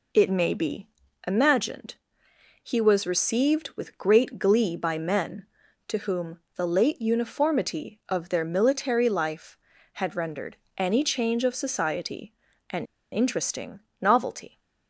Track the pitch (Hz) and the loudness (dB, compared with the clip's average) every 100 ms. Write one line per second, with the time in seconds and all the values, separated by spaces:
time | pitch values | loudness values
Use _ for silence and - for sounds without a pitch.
0 | _ 214 185 190 170 170 156 147 - _ | _ 2 4 2 0 -2 -4 -6 -12 _
1 | _ _ - 202 294 254 - - - - | _ _ -2 2 2 2 -2 -10 -16 -20
2 | _ _ _ _ _ _ - 233 214 202 | _ _ _ _ _ _ -4 2 4 4
3 | 180 180 - 226 277 311 - - - _ | 2 0 0 2 2 0 -2 -10 -12 _
4 | 185 214 254 180 196 226 214 170 170 160 | 4 4 4 0 2 4 2 -2 -4 -2
5 | 165 202 165 - - _ _ _ - 208 | 0 -2 -2 -8 -16 _ _ _ -8 -6
6 | - 180 170 165 _ - 175 175 262 - | -2 -4 -6 -12 _ -4 0 4 2 2
7 | 220 233 233 - 302 294 185 156 - - | 0 0 -2 0 2 2 -2 -6 -10 -16
8 | - 185 170 170 165 175 240 277 269 240 | -4 -4 -2 -2 0 2 2 2 -2 0
9 | 240 190 156 156 - - _ _ _ - | 2 0 -2 -6 -14 -20 _ _ _ -4
10 | 180 - 165 147 78 - _ - 185 233 | -4 -2 -6 -6 -10 -12 _ -4 0 2
11 | 294 - 226 233 254 247 269 - 160 160 | 0 -2 0 0 0 -2 -4 -2 -2 -2
12 | - - - _ _ _ _ 180 - _ | -6 -10 -12 _ _ _ _ -8 -8 _
13 | _ 196 254 - - - 92 202 _ _ | _ -2 0 0 -4 -6 -10 -14 _ _
14 | 190 240 98 - - _ _ _ | 2 2 0 -10 -18 _ _ _